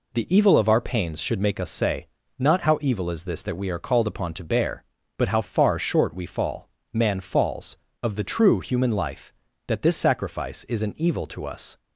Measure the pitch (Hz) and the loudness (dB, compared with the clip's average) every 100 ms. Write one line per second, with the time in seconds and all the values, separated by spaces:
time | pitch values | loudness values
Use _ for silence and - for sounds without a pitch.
0 | _ 120 - 190 202 139 104 110 - 120 | _ -6 2 4 6 6 6 2 2 -2
1 | 85 78 - 101 104 98 90 - 104 73 | -2 -4 -2 0 0 0 -2 0 0 -2
2 | - _ _ - 131 170 151 151 143 101 | -8 _ _ -2 2 2 2 2 0 0
3 | 87 82 90 82 - 87 98 87 - 123 | -2 -4 -4 -4 -4 -4 -4 -4 0 0
4 | 107 - 87 82 82 120 82 53 _ _ | 0 -2 -6 -6 -2 -2 -2 -6 _ _
5 | _ - 107 110 - - 131 82 - 165 | _ -4 0 0 0 2 2 2 0 0
6 | 104 85 87 - 85 50 - _ _ 113 | 0 -2 -6 -4 -4 -4 -14 _ _ 0
7 | 113 95 - 151 87 - - - _ _ | 0 0 -2 0 0 -2 -8 -10 _ _
8 | 117 101 101 - 220 104 - 123 127 107 | -4 -4 -4 4 4 4 0 0 0 0
9 | 76 69 - _ _ _ - - 165 - | -2 -6 -20 _ _ _ -6 0 2 4
10 | 151 127 90 - 65 - - 110 104 - | 2 2 -4 -6 -6 -6 -4 -4 -4 -2
11 | 165 110 78 - 71 - - - _ | -2 -2 -6 -8 -8 -6 -8 -8 _